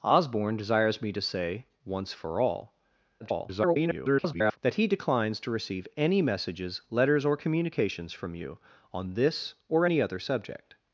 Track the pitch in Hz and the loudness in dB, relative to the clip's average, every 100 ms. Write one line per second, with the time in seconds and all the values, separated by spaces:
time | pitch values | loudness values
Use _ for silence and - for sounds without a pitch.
0 | - 151 151 113 104 110 101 110 110 - | 6 4 4 -2 0 -2 0 4 4 2
1 | 107 101 - 95 85 101 - _ - 95 | -4 -4 -4 -2 -2 -4 -10 _ -6 -6
2 | 95 - 80 87 123 92 110 _ _ _ | -6 -8 -6 0 0 0 -10 _ _ _
3 | _ _ - 90 - 92 170 165 165 165 | _ _ -4 -4 -4 0 2 4 2 0
4 | 92 139 175 - 107 - 127 - 214 190 | 0 0 0 0 0 2 0 2 0 2
5 | - 127 110 107 - 113 - 95 90 - | 2 2 2 -2 -4 -4 -4 -6 -6 0
6 | 156 196 147 95 - 87 92 92 _ 113 | 2 4 2 0 -4 -6 -6 -8 _ 2
7 | 135 147 147 139 - 160 170 - 101 - | 4 4 2 0 0 0 0 0 0 -2
8 | 82 - 90 85 73 82 - - _ 90 | -10 -8 -8 -8 -10 -12 -20 -20 _ -6
9 | 92 95 143 156 - - _ 160 175 165 | -4 2 2 2 -10 -14 _ 2 4 4
10 | 104 90 - 127 - - _ - _ | 2 -2 -2 -4 -4 -14 _ -20 _